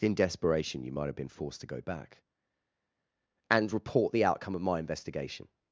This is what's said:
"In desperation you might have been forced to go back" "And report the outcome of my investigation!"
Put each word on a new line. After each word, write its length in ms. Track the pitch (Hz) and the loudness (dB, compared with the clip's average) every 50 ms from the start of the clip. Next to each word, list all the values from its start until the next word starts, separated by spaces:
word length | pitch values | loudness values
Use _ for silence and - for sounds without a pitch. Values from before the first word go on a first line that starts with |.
"In 140 | 107 107 101 | 2 2 4
desperation 680 | 95 95 90 - - - 82 80 78 78 - - 69 62 | 4 2 2 2 0 2 2 2 2 0 -4 -6 -8 -8
you 80 | 64 | -6
might 140 | 67 71 73 | -6 -4 -4
have 100 | 71 71 | -4 -4
been 120 | - 67 | -6 -10
forced 340 | 65 - - 76 71 69 - | -10 -8 -8 -8 -8 -8 -12
to 60 | - | -12
go 120 | - 71 69 | -10 -10 -10
back" 440 | 69 92 90 78 - - - _ _ _ _ _ _ _ _ _ _ _ _ _ _ _ _ _ _ _ _ _ _ _ _ _ _ _ | -8 -8 -10 -10 -10 -16 -20 _ _ _ _ _ _ _ _ _ _ _ _ _ _ _ _ _ _ _ _ _ _ _ _ _ _ _
"And 200 | 113 113 107 104 | 4 4 4 2
report 440 | 107 107 - - - 131 107 - - | -2 -2 -4 2 2 4 4 4 4
the 100 | 117 104 | 4 4
outcome 320 | 95 - - - 95 95 | 4 2 0 -4 -6 -6
of 60 | 87 | -2
my 180 | 92 92 87 80 | 0 0 0 0
investigation!" 680 | 80 76 80 - - - 73 80 69 - - - - _ _ _ _ _ | 0 -4 -6 -6 -6 -8 -8 -6 -8 -6 -10 -14 -16 _ _ _ _ _